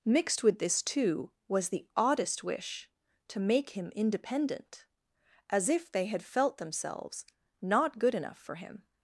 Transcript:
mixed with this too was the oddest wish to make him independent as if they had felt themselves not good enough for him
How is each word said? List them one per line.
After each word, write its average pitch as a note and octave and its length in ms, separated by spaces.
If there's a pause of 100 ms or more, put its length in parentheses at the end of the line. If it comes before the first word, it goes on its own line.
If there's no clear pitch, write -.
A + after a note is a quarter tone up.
mixed C#4 380
with G#3+ 160
this - 240
too - 500 (160)
was F#3+ 220
the - 160 (100)
oddest A#3+ 480
wish - 460 (380)
to - 120
make A3+ 320
him F3+ 200
independent A#3 920 (680)
as G3 180
if E4+ 220
they F#3+ 160
had G#3+ 160
felt - 360
themselves - 680 (340)
not A#3 380
good A#3+ 160
enough E3+ 240
for - 160
him F#3+ 300 (200)